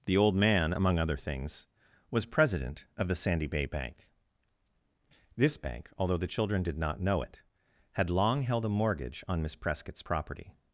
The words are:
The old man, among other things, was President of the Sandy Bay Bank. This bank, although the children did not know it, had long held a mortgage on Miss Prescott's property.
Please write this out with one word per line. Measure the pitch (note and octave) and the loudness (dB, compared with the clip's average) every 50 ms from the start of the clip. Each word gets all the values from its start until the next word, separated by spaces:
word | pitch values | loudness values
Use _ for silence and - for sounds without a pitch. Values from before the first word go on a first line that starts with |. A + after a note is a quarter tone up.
| _ | _
The | - F#2 | 2 4
old | G2 G#2 G#2+ F#2 | 6 6 6 4
man, | F#2+ G2+ A2 G#2+ F#2 D#2+ D#2 F2 | 4 4 4 4 4 2 2 2
among | - F#2+ F#2 F2+ | 2 2 4 4
other | E2+ E2 D#2+ D2+ | 2 2 0 -2
things, | C#2 - - C#2+ C2 C2+ D#2 - - - _ _ _ _ _ _ _ _ _ | -4 -4 -6 -6 -6 -6 -6 -8 -10 -12 _ _ _ _ _ _ _ _ _
was | - A#2 A2 | -4 -4 -4
President | - - - D#3 B2+ G2 D2+ C2 B1 C#2+ - - _ _ | 0 2 2 2 4 2 -2 -2 -6 -8 -10 -16 _ _
of | - G2 | -4 0
the | F2 F2+ | 0 0
Sandy | - - G2+ F2 D#2+ D#2 | 0 2 2 2 2 0
Bay | C2+ - D2+ C#2 | -2 -2 -2 -4
Bank. | - - D2 C2 B1 - - - _ _ _ _ _ _ _ _ _ _ _ _ _ _ _ _ _ _ _ _ _ - _ _ _ - | -2 -4 -6 -8 -8 -12 -16 -20 _ _ _ _ _ _ _ _ _ _ _ _ _ _ _ _ _ _ _ _ _ -20 _ _ _ 2
This | - B2+ D#3 D3 | 2 2 2 2
bank, | - - C2+ A#1 A#1+ - - - | -2 -6 -8 -8 -8 -14 -18 -4
although | - F#2+ F2+ F#2 | -2 0 0 2
the | E2+ F2 | 0 0
children | D#2+ - - A2 G2 G#2 F#2+ F2+ | -2 0 -2 0 0 0 0 0
did | E2+ D2 | -2 -2
not | D#2 D#2+ D2+ D2+ - | -2 -2 -4 -2 -2
know | F2+ G2 G2 D#2+ | 0 0 0 0
it, | B1 - - - _ _ _ _ _ _ _ _ _ _ | -2 -6 -12 -20 _ _ _ _ _ _ _ _ _ _
had | _ - F#2 F2 | _ -2 0 2
long | F2 F#2 G2+ A2 B2+ C#3+ | 2 2 2 2 2 0
held | C3+ A#2 B2 A#2 A2 | 0 0 -2 0 0
a | A2 | 0
mortgage | G#2 G#2 A2 A2 F#2+ D2 C2 A#1+ - - - | 0 2 2 0 0 -2 -4 -8 -8 -10 -6
on | - F#2 E2 | -2 -2 0
Miss | D#2 D2+ - | 0 -2 -6
Prescott's | - - E2 D2+ - - - - - | -4 -4 -4 -4 -4 -6 -10 -12 -12
property. | - - F2 D#2 D2+ - - - - - - _ _ _ | -6 -4 -4 -4 -4 -6 -12 -14 -14 -20 -20 _ _ _